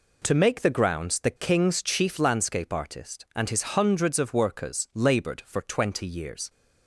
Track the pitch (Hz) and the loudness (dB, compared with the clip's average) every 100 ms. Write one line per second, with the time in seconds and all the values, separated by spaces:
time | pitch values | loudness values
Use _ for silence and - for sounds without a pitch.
0 | _ _ - 147 208 254 170 127 101 80 | _ _ 2 4 4 4 0 2 2 0
1 | 87 - 123 - - 175 180 175 - - | -4 -2 -2 -4 0 2 4 0 -4 0
2 | 185 - 147 113 - 92 82 82 73 - | -2 2 0 2 -2 -4 -4 -6 -6 -12
3 | - - - - 110 110 - - 208 185 | -14 -18 -10 -6 -2 -2 0 2 2 2
4 | 170 147 131 120 107 - 71 - - 110 | 2 0 0 2 0 -2 -8 -8 -8 0
5 | 123 127 82 65 - 98 - - 107 - | 2 2 -2 -12 -8 -8 -4 -2 -2 -2
6 | 92 85 76 - - _ _ _ | -8 -6 -8 -10 -14 _ _ _